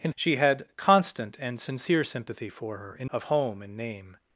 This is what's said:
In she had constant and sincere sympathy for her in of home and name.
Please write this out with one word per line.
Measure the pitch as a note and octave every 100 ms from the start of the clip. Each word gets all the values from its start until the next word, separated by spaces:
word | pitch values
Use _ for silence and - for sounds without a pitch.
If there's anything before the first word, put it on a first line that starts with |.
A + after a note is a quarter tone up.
In | E3
she | - E3+ C3
had | C#3+ C3+ -
constant | - - G3 F3+ - G#2+ -
and | B2+ A#2+
sincere | - C3 - E3
sympathy | D3 B2+ A2+ G#2+ G#2+
for | - A2+ G2+
her | G2+
in | F#2 B2+
of | B2
home | - D3+ C3 G2
and | G2+ G#2
name. | A#2 G2+ F#2+ F2 _